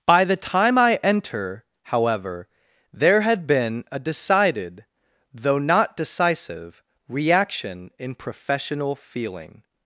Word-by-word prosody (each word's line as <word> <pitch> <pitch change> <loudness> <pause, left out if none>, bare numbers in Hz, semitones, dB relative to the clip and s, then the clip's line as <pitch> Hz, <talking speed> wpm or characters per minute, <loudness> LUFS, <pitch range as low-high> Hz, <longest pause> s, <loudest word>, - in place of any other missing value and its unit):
By 175 +2 +7
the 190 0 +1
time 200 +6 +2
I 240 -2 +5
enter, 120 - -2 0.2
however, 105 -7 -2 0.5
there 210 +4 +5
had 220 -7 0
been 120 -5 0
a 140 - -6
decided, 160 - 0 0.5
though 140 +4 0
not 160 +5 +2
decisive, 160 - -2 0.2
reaction 145 - -1
in 130 0 -10
professional 140 +2 -4
feeling. 100 - -11
140 Hz, 110 wpm, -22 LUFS, 115-185 Hz, 0.5 s, By